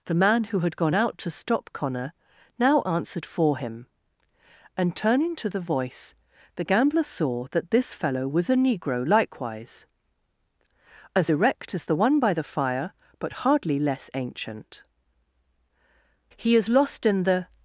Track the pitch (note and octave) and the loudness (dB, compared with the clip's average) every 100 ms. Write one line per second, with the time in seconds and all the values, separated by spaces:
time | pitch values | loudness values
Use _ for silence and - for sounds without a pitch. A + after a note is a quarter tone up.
0 | - E3+ F#3+ A#3 G#3+ G3 E3+ - D#3+ F#3 | 0 2 4 2 0 0 -2 0 0 2
1 | A#3 - E3+ - - D3+ - - C3+ B2+ | 0 -4 -8 -8 -2 -4 -4 -6 -4 -4
2 | B2+ _ _ _ _ - B3 D4 G3 E3+ | -8 _ _ _ _ 0 4 4 2 -2
3 | - E3+ - - D#3 C3+ A#2+ A2+ B2 _ | -2 -8 -8 0 2 2 -4 -8 -16 _
4 | _ _ _ _ _ _ - - F3+ - | _ _ _ _ _ _ -12 -2 -2 0
5 | G#3+ B3+ E4+ E4 G#3 F#3+ E3+ C#3 B2+ - | 2 2 0 -2 -4 -4 -2 -2 -2 -8
6 | - - _ _ _ - E3 G3 C#4 D#4 | -14 -16 _ _ _ -8 0 2 4 2
7 | D4+ - D3 A#2+ B2 E3+ - A#3 B3 - | -2 -2 -2 -2 -2 -4 2 0 0 -4
8 | D3+ C3 C3+ D#3 F3+ C4 C4 G3 D3+ B2 | -2 -2 0 0 2 2 2 0 -2 -2
9 | C3 G#3+ - - A#2+ A2 B2 - - _ | 2 2 2 -6 -8 -8 -12 -18 -20 _
10 | _ _ _ _ _ _ _ _ _ - | _ _ _ _ _ _ _ _ _ -20
11 | - F#3+ E3+ D3+ G3+ - - F3 - D#3 | -2 0 2 2 2 0 -6 -6 -2 2
12 | A#3 D4 A#3+ D#3+ - - C3+ B2+ E3+ _ | 4 4 2 0 -4 -2 -2 -2 -6 _
13 | _ _ C#3+ - B3+ C#4+ E3 C#3+ D3 C3+ | _ _ -10 -4 0 0 0 -2 0 -2
14 | - C3+ B2 - - A2 - - _ _ | -6 -8 -6 -8 -12 -12 -14 -20 _ _
15 | _ _ _ _ _ _ _ _ _ _ | _ _ _ _ _ _ _ _ _ _
16 | _ _ _ - A#3 A#3 G#3+ B3 C#4+ - | _ _ _ -4 2 4 4 2 2 0
17 | A3 G3 F#3 F#3 F3 _ | 2 2 2 0 -2 _